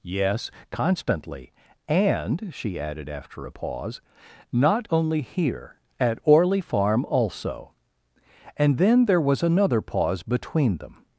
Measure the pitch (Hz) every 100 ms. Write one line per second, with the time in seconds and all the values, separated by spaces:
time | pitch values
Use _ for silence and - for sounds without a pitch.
0 | 90 95 95 110 - - - - 143 190
1 | - 87 - 69 64 _ _ _ - 160
2 | 202 98 80 151 202 - 107 85 76 76
3 | 71 71 - - 67 - 78 62 90 -
4 | _ _ - - _ 120 143 220 226 160
5 | 160 156 131 - 151 69 - - _ _
6 | 120 113 - 151 180 196 - 107 101 110
7 | - 143 110 - 87 58 - _ _ _
8 | _ _ _ - - - 147 127 196 247
9 | 240 180 139 139 170 170 196 117 - 95
10 | 82 92 - 123 - 160 131 85 - -
11 | _